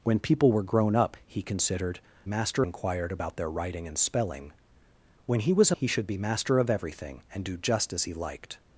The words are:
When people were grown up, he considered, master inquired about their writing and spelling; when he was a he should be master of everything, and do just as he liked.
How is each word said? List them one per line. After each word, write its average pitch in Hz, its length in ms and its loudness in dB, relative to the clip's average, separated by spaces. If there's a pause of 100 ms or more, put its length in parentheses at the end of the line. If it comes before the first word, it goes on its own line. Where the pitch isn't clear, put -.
When 110 160 4
people 143 320 6
were 107 120 2
grown 107 320 2
up, 113 220 2 (100)
he - 140 -8
considered, 92 580 -4 (280)
master 110 400 0
inquired 90 520 -2
about 87 240 -6
their 82 140 -4
writing 85 360 -4
and 78 100 -8
spelling; 78 560 -2 (720)
when 120 140 2
he 139 120 2
was 202 180 6
a - 60 0
he - 160 0
should 110 200 -2
be 98 120 -4
master 113 400 0
of 120 120 4
everything, 76 520 -4 (100)
and 98 120 -6
do 92 120 -4
just 107 360 -2
as 90 120 -4
he 87 80 -6
liked. 80 460 -10 (200)